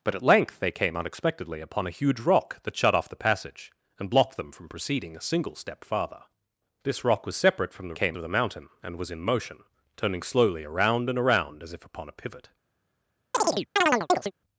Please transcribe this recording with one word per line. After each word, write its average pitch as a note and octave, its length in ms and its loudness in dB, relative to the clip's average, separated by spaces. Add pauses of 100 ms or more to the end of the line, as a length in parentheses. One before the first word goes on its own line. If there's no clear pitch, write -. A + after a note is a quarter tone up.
But G2 120 0
at F#2 80 -8
length D#3+ 360 6
they F#2 120 0
came E2+ 260 -2
unexpectedly E2+ 640 -4
upon F#2 240 -4
a G2+ 120 -6
huge C#3 220 0
rock D3 440 2
that - 120 -8
shut G#2 200 4
off E2+ 140 0
the - 60 -10
passage - 560 -2 (280)
and G2 100 -6
blocked B2+ 280 4
them D2 140 -8
from E2+ 180 -18
proceeding F#2 460 -6
a D#2+ 60 -16
single D#3+ 340 -2
step - 280 -12
farther. - 400 -4 (600)
This C3+ 200 -4
rock A#2 220 4
was F#2 100 -6
separate - 380 2
from F#2 140 -12
the E2 80 -8
came E2 260 -2
of F2 60 -8
the E2 60 -8
mountain F#2+ 400 -2 (140)
and F2 160 -10
was E2+ 140 -6
in E2 80 -8
motion, - 380 -4 (400)
turning F#2 240 -2
slowly F#2+ 420 2
around A2 460 0
and B2+ 80 -2
around F2 440 2
as E2 120 -12
if - 100 -16
upon D#2 240 -12
a C#2+ 60 -16
pivot. - 360 -14 (2000)